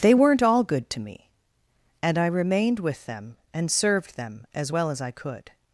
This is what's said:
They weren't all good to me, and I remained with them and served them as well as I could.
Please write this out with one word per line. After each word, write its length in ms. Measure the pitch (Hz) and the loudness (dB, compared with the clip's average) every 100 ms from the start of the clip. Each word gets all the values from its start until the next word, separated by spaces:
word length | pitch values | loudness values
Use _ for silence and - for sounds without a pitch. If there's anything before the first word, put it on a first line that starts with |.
They 140 | 214 | 6
weren't 280 | 247 285 277 | 6 6 4
all 220 | 233 240 | 4 2
good 260 | 226 139 117 | 2 -2 -4
to 80 | - | -10
me, 300 | 104 - _ _ _ _ _ _ _ _ | -10 -14 _ _ _ _ _ _ _ _
and 140 | 165 165 | -2 0
I 80 | 170 | 0
remained 520 | 180 180 190 226 233 | 0 0 0 0 0
with 280 | 165 135 - | -2 -6 -10
them 300 | 110 107 120 _ | -12 -14 -20 _
and 180 | 156 165 | -4 -2
served 460 | - 208 196 - - | 0 2 0 -4 -12
them 300 | 117 107 - | -12 -12 -12
as 180 | - 139 | -8 -4
well 200 | 165 165 | -2 -2
as 100 | 131 | -4
I 120 | 127 | -8
could. 400 | - 151 110 - _ _ | -8 -12 -12 -16 _ _